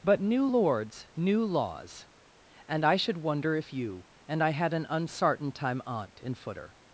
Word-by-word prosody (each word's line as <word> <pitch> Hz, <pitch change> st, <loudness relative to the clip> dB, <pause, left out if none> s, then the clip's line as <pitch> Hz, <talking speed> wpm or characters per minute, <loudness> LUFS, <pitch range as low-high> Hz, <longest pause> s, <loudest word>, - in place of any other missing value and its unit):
But 200 Hz, 0 st, +5 dB
new 240 Hz, +7 st, +3 dB
lords, 205 Hz, -, +2 dB
new 200 Hz, +7 st, +3 dB
laws; 175 Hz, -9 st, -3 dB, 0.6 s
and 155 Hz, +1 st, -1 dB
I 155 Hz, -, +7 dB
should 190 Hz, 0 st, +1 dB
wonder 155 Hz, 0 st, 0 dB
if 155 Hz, -2 st, -5 dB
you 105 Hz, -8 st, -6 dB, 0.2 s
and 155 Hz, +2 st, -1 dB
I 155 Hz, -, +5 dB
had 165 Hz, +2 st, 0 dB
an 160 Hz, -2 st, -1 dB
unsartain 160 Hz, -2 st, 0 dB
time 130 Hz, -2 st, -3 dB
on't 110 Hz, -6 st, -8 dB
in 130 Hz, +1 st, -5 dB
footer." -, -, -12 dB
155 Hz, 175 wpm, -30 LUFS, 130-185 Hz, 0.6 s, I